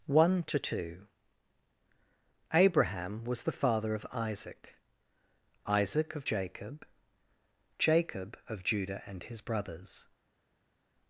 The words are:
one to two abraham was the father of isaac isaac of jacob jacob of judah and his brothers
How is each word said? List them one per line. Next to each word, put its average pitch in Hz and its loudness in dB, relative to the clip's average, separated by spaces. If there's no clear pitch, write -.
one 170 6
to - -2
two 92 -4
abraham 110 4
was 120 -4
the - 0
father 110 2
of 107 -4
isaac 110 -6
isaac 104 2
of 147 -8
jacob 107 -6
jacob 156 0
of 98 -8
judah 95 -2
and 98 -10
his 113 -10
brothers 98 -6